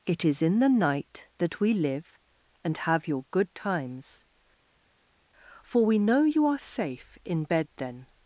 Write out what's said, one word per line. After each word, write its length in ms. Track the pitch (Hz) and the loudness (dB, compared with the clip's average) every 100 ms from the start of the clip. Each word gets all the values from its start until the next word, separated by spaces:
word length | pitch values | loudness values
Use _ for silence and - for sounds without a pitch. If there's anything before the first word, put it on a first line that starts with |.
It 200 | - 170 | -4 0
is 160 | 160 143 | 0 2
in 180 | 165 208 | 2 2
the 100 | 269 | 4
night 580 | 247 160 139 - - - _ | 4 2 -2 -6 -18 -20 _
that 220 | 170 - | -4 0
we 140 | 208 | 0
live 440 | 214 151 135 - _ _ _ _ _ | 2 0 -4 -10 _ _ _ _ _
and 140 | 160 156 | -6 -4
have 300 | - 165 160 | 0 0 0
your 180 | 139 131 | -6 -2
good 220 | 185 196 | -2 -2
times, 720 | - 202 175 131 127 - - _ _ _ _ _ _ _ _ _ _ _ _ - - | -4 -4 -4 -4 -10 -14 -18 _ _ _ _ _ _ _ _ _ _ _ _ -20 -20
for 220 | - 240 | -2 2
we 140 | 220 214 | 4 4
know 240 | 208 262 | 2 4
you 220 | 302 302 | 2 2
are 140 | 294 285 | 0 0
safe 580 | - - 165 127 - - | -6 -6 -6 -8 -16 -18
in 200 | - 165 | -6 -4
bed 220 | 151 165 156 - | 0 0 -2 -8
then." 300 | 127 123 127 _ | -10 -10 -20 _